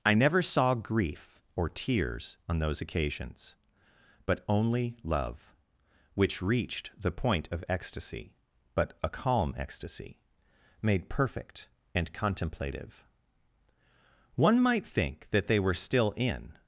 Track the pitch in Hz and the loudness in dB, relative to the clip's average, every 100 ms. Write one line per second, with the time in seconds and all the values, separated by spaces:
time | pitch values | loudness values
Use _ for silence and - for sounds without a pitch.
0 | 107 107 139 185 - - 127 123 101 110 | 6 6 6 4 2 2 4 2 0 0
1 | 82 - - _ _ - 85 - - 120 | 0 -4 -16 _ _ -4 -2 -2 0 2
2 | 65 58 - - - 82 78 73 82 90 | 2 -4 -10 -12 -2 0 0 -2 -4 -2
3 | 76 - 62 - - - _ _ _ _ | -2 -4 -10 -12 -18 -20 _ _ _ _
4 | _ _ - 90 - 104 113 120 120 120 | _ _ -2 -2 2 2 4 0 -2 -6
5 | 82 76 60 58 - _ _ _ _ _ | -2 0 0 -8 -18 _ _ _ _ _
6 | _ - 98 - 92 123 87 - - - | _ 0 0 2 0 0 -2 -8 -12 -4
7 | - - 151 87 - 85 - 90 - - | -4 -2 0 0 -2 -8 -4 -4 -4 -8
8 | - - - _ _ _ _ - 82 - | -8 -10 -14 _ _ _ _ -2 -2 -4
9 | 78 - 131 120 76 64 67 - - - | -8 -4 0 0 0 -4 -8 -8 -8 -8
10 | 50 - _ _ _ _ _ _ 107 98 | -10 -18 _ _ _ _ _ _ 0 0
11 | 90 - 135 117 - - - _ _ 90 | 0 -2 -2 -2 -12 -18 -20 _ _ -4
12 | 80 - 104 95 82 - 71 67 - - | -4 -2 -4 -2 -4 -4 -8 -6 -12 -18
13 | _ _ _ _ _ _ _ _ _ _ | _ _ _ _ _ _ _ _ _ _
14 | _ _ _ - 185 240 247 220 - - | _ _ _ 2 4 6 4 2 0 0
15 | 80 - - 104 - 107 95 87 - 127 | 0 -4 -2 -2 2 2 2 0 0 0
16 | 107 - 123 64 58 - | 0 0 -4 -4 -10 -20